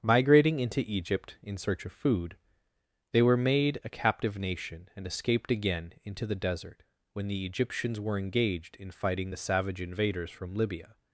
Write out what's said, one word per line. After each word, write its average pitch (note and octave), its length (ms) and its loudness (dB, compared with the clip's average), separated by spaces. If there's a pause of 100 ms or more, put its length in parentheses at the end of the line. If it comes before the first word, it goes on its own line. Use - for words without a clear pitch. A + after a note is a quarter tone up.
Migrating C#3+ 560 6
into B2 200 -2
Egypt G2 640 -2
in G2+ 140 -8
search - 280 -2
of G2 60 -8
food, F2+ 440 0 (760)
they A#2+ 100 6
were B2 160 6
made C#3 460 2
a A#2+ 60 -10
captive G#2+ 460 0
nation F#2 600 -6
and F#2+ 100 -12
escaped A#2 460 -2
again F#2 500 -2
into G#2 240 -8
the G#2 100 -2
desert F2+ 460 -4 (320)
when G2+ 140 -6
the G2 180 -4
Egyptians A#2 540 -4
were G#2 180 -2
engaged G2 600 0
in G2 120 -12
fighting F#2 400 -2
the F#2 60 -6
savage F#2+ 460 -2
invaders F2+ 500 -2
from F#2 240 -10
Libya. G2 400 -4 (180)